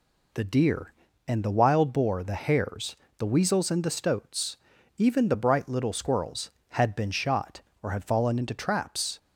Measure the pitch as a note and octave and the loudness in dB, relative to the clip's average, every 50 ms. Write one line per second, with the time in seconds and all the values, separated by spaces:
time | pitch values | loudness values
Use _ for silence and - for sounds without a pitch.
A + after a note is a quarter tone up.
0 | _ _ _ _ _ _ _ - G#2+ G2 - C3 D#3+ D3+ G#2+ - - - _ _ | _ _ _ _ _ _ _ -4 -4 2 2 4 4 4 2 0 -6 -14 _ _
1 | _ _ _ _ _ - A#2+ A2 G2+ G#2 G2+ G#2+ A#2 C3 D3 D#3 D#3 C#3 B2 C#3+ | _ _ _ _ _ -2 -2 0 0 0 4 6 6 6 6 4 2 2 2 0
2 | B2+ A2 F#2 F2+ F2+ G2 G2+ - - - D3+ C3+ - - - - - - - _ | 0 0 0 -2 -4 -6 -6 -4 0 2 2 2 2 -2 -6 -10 -12 -12 -12 _
3 | _ _ _ _ A2+ G#2 A#2 D#3+ F#3 F3+ G3+ F#3+ E3+ - E3+ F3 E3 E3+ - - | _ _ _ _ -2 2 2 2 2 4 2 0 0 0 -2 -2 -2 -2 -6 -2
4 | - F3 C3 G#2 - _ - - - - - _ _ _ _ _ _ _ _ - | -2 -2 -2 -2 -4 _ -8 -8 -8 -8 -10 _ _ _ _ _ _ _ _ 0
5 | G#3 B3 A#3+ C#4 A#3+ F#3 B2+ G#2 A#2 B2 C3+ C#3 C3+ - B2+ B2+ B2+ A2 G2+ - | 0 2 4 2 2 2 0 2 2 2 2 2 0 -4 -4 -4 -2 -4 -4 -4
6 | - - C3+ G#2 E2 - - - - - _ _ _ _ - - B2 A#2 G#2 - | -2 -2 0 0 -2 -4 -8 -12 -12 -12 _ _ _ _ 0 0 0 0 0 -4
7 | G#2+ G2 F#2 - - C#3+ C3+ A2 - - _ - _ _ _ _ - G#2 G2 G#2 | -4 -4 -4 -4 -2 -2 -2 -2 -2 -6 _ -20 _ _ _ _ -8 -6 -6 -6
8 | - - A2+ A2 A#2 A#2+ A#2 B2 B2 A#2 A2+ - - - G#3+ F3+ - - _ - | -2 0 0 2 2 0 0 -2 -4 -6 -8 -6 -2 -2 -2 -2 -4 -6 _ -6
9 | - - - - _ _ _ | -6 -6 -8 -12 _ _ _